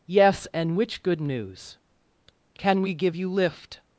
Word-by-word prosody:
"Yes 195 Hz, +2 st, +5 dB
and 165 Hz, +1 st, -1 dB
which 225 Hz, +2 st, -2 dB
good 175 Hz, -4 st, 0 dB
news." 115 Hz, -10 st, -7 dB, 0.8 s
"Can 195 Hz, 0 st, +2 dB
we 190 Hz, 0 st, -1 dB
give 175 Hz, +1 st, -1 dB
you 185 Hz, +1 st, -4 dB
lift?" 185 Hz, -4 st, -2 dB
180 Hz, 150 wpm, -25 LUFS, 165-195 Hz, 0.8 s, Yes